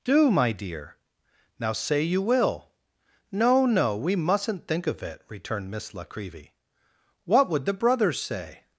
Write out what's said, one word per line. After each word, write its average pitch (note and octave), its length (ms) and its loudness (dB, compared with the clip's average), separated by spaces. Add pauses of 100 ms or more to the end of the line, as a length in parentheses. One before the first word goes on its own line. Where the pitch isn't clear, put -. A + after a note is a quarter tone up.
'Do, C#4+ 280 4
my C3 200 4
dear! F2 440 -8 (640)
Now A2+ 140 -2
say D3 280 -2
you F3 220 0
will.' G#3 480 0 (600)
'No, B3 360 4
no, D3+ 280 2
we D3 200 -2
mustn't F#3 520 -2
think E3+ 200 -2
of B2 160 -4
it,' E2 240 -10
returned G2 420 -6
Miss G#2+ 240 -8
La F2+ 120 -8
Creevy. E2 480 -12 (720)
'What A3 240 4
would C#3 160 0
the G3 80 0
brothers A3+ 480 0
say? F#2 420 -8 (160)